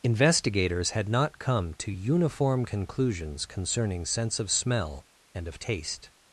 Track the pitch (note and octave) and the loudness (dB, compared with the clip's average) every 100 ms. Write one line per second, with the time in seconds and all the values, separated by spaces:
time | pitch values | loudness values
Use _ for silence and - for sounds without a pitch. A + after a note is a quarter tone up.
0 | A#2+ A2 D3 E3+ B2+ G2+ F#2 F2 F2 A2 | 2 6 6 6 2 2 2 2 0 0
1 | G#2 A#2+ D3 - - A#2+ F2 - - F#2 | 0 0 0 -2 0 0 0 -6 -6 -4
2 | G2+ E3+ E3 - C3+ B2+ A#2+ G#2 F#2 - | 0 2 2 2 2 2 0 -2 -2 0
3 | C3 F2+ D#2 C#2+ - - F2+ - A2 F2 | 0 0 -4 -6 -8 -6 -2 0 0 -2
4 | E2 - A2+ - G#2 - B2 A#2+ D#2 C#2+ | -2 -2 -2 -4 0 0 2 0 -2 -8
5 | - _ _ F#2 E2+ - - G2 D2+ - | -14 _ _ -8 -8 -8 -4 -4 -4 -10
6 | - _ _ | -14 _ _